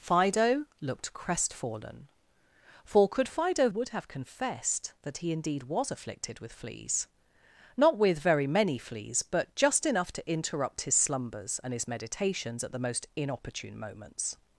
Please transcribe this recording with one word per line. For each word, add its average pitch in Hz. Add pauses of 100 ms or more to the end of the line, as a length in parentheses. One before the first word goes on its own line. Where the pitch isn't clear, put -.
Fido 220 (160)
looked -
crestfallen, 120 (760)
for 202
could 254
Fido 320
would 220
have 208
confessed -
that 143
he 165
indeed 151
was 175
afflicted -
with 113
fleas, - (680)
not 302
with 185
very 147
many 160
fleas, 113
but -
just 277
enough 214
to -
interrupt 160
his 135
slumbers 117
and 127
his 120
meditations 117
at -
the 127
most 123
inopportune 120
moments. 104 (220)